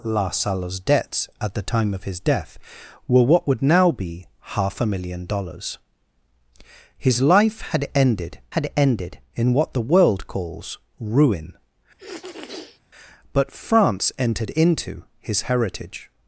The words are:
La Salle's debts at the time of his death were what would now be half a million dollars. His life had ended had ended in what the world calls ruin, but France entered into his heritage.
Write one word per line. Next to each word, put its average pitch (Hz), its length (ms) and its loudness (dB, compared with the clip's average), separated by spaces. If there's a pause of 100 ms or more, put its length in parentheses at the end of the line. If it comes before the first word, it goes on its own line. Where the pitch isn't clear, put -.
La 107 260 0
Salle's 95 500 -4
debts - 500 -2 (100)
at 104 140 -4
the 107 80 -4
time 107 320 -2
of 95 100 -8
his 90 160 -8
death 120 380 -2 (500)
were 123 160 6
what 143 240 4
would 127 140 0
now 170 300 4
be 90 340 -8 (160)
half - 400 -4
a 120 40 2
million 90 400 -4
dollars. 92 520 -6 (1200)
His 123 240 0
life 202 400 4 (100)
had 143 240 -2
ended 110 440 2 (140)
had 151 220 -2
ended 120 420 0 (160)
in 123 180 2
what - 200 0
the 117 140 -2
world 143 400 4
calls 82 500 -8 (220)
ruin, 107 540 2 (1800)
but 139 180 0
France 190 680 2
entered 117 320 -2
into 156 540 0 (160)
his - 220 -4
heritage. - 680 -4 (160)